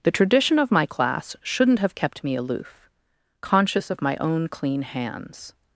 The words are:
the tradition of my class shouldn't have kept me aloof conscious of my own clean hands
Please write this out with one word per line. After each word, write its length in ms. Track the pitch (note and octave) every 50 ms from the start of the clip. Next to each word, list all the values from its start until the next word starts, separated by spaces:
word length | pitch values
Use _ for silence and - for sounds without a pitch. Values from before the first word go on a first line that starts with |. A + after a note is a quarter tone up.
| -
the 80 | E3+
tradition 460 | - - G3 F#3+ B3 C4+ C4 - D#4+
of 140 | D4+ C#4+ B3
my 140 | G#3 E3 D3+
class 500 | - - - B2+ B2 C3 - - - - _ _
shouldn't 360 | - - - B3+ B3 B3+ G#3+
have 160 | G3 F#3+ -
kept 280 | - - - - - -
me 120 | C#3 C3
aloof 540 | B2+ B2 B2+ B2 - - - - _ _ _ _ _ _ _ _ _ _ _ _ _
conscious 500 | - - F#3+ F#3+ G3 F#3+ - F#3+ - -
of 100 | F#3 -
my 160 | D3 C#3 C#3
own 300 | - - D#3+ E3 E3 E3
clean 340 | D#3+ - - - C#3 C3+ C#3
hands 720 | C3+ - - B2+ B2 A#2 - - - - - - - - _ _ _ _ _